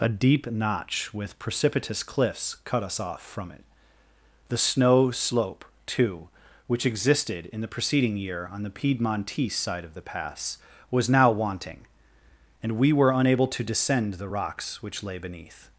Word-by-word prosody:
A 115 - +4
deep 130 +4 +3
notch 110 -3 -2
with 105 -3 -8
precipitous - - -1
cliffs - - -1
cut - - -1
us - - -4
off" - - -7
from - - -11
it: - - -21 0.9
the 120 - -2
snow 130 +1 +6
slope, 120 -4 -1 0.2
too, 100 -10 0 0.4
which 120 +1 0
existed 125 - +1
in 110 - -6
the 110 - -5
preceding 120 -2 +1
year 90 -3 -6
on 100 +1 -8
the 105 - -7
Piedmontese 110 -1 -1
side 90 -1 -3
of 80 - -18
the - - -13
pass, - - -6 0.3
was 125 -2 +2
now 130 -1 +8
wanting, 105 -4 -4 0.8
and 110 0 -3
we 140 +4 +6
were 140 -3 +6
unable 130 0 +4
to 125 - -3
descend 115 -2 +1
the 95 +1 -9
rocks 100 0 -5
which - - -8
lay 95 -2 -7
beneath. 90 -3 -13
115 Hz, 160 wpm, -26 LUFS, 100-130 Hz, 0.9 s, now